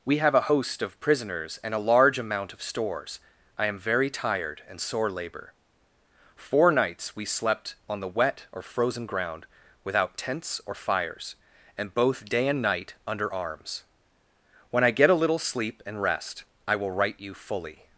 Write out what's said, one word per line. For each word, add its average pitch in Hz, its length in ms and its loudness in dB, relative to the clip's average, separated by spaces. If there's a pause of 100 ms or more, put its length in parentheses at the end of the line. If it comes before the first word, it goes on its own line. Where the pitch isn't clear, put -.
"We 139 140 2
have 151 160 4
a 127 160 4
host 143 340 2
of 101 200 -6
prisoners 101 600 -2
and 110 140 -6
a 107 140 -2
large 131 300 6
amount 104 340 -6
of - 100 -14
stores. 95 560 -6 (380)
I 107 100 0
am 101 120 -4
very 117 300 0
tired 92 600 -4
and 92 120 -12
sore' 110 300 -2
labor. 87 440 -10 (840)
Four 165 340 6
nights 104 460 0
we 107 80 -6
slept - 500 -2 (140)
on 104 100 -4
the 95 160 -6
wet 127 380 0
or 92 100 -10
frozen 120 440 -2
ground, 87 400 -6 (360)
without 98 340 0
tents - 480 -6
or 101 100 -8
fires, 90 600 -4 (420)
and 101 180 -6
both 120 340 2
day 127 180 0
and 143 160 0
night 95 320 -2 (140)
under 104 240 -4
arms. 82 500 -8 (880)
When 123 140 4
I 120 80 6
get 147 180 8
a 170 100 6
little 160 180 2
sleep 117 460 -4
and 104 160 -8
rest 87 440 -2 (200)
I 107 120 0
will 98 160 -4
write 101 260 0
you 98 160 -12
fully. 80 520 -8 (100)